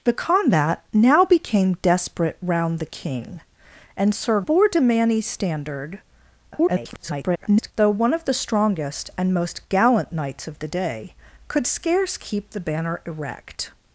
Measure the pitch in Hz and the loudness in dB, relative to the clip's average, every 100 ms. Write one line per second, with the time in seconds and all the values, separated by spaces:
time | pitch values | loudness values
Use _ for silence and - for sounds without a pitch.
0 | - 233 - 381 359 165 151 - _ 214 | 0 -2 0 2 4 4 2 -2 _ 2
1 | 240 311 370 349 - 208 190 180 185 180 | 6 6 6 2 2 2 2 2 2 2
2 | - - 165 - 180 170 165 165 160 - | 0 -2 -2 -2 -2 0 0 -2 -6 -8
3 | 160 127 113 175 - _ - - - - | -6 -6 -8 -14 -18 _ -20 -20 -18 0
4 | 202 208 - 214 190 330 415 339 247 226 | 0 2 0 0 2 4 4 4 4 4
5 | 226 220 - - 185 156 147 139 143 190 | 2 0 -2 -4 -2 -2 -6 -8 -10 -12
6 | _ _ _ _ _ - 339 - - - | _ _ _ _ _ 0 2 2 -4 -14
7 | - 143 180 175 - 208 - - 208 208 | -8 -6 -2 -2 2 0 0 2 2 4
8 | 233 330 330 254 - 214 214 170 143 - | 0 0 -2 -4 -2 0 0 0 -6 -8
9 | - - 185 180 170 - _ 190 233 233 | -10 -4 0 0 -2 -8 _ 2 4 4
10 | - 160 143 - - 147 151 175 180 113 | 0 -4 -6 -8 -12 -10 -6 -4 -4 -6
11 | 135 - - - - 294 247 - 320 359 | -12 -18 -20 -20 -4 -2 0 -2 0 0
12 | 370 - - 208 - 202 165 156 165 170 | 0 -6 -6 -6 -6 -8 -6 -4 -4 -6
13 | - 156 139 - - - - _ _ | -8 -8 -8 -10 -14 -12 -12 _ _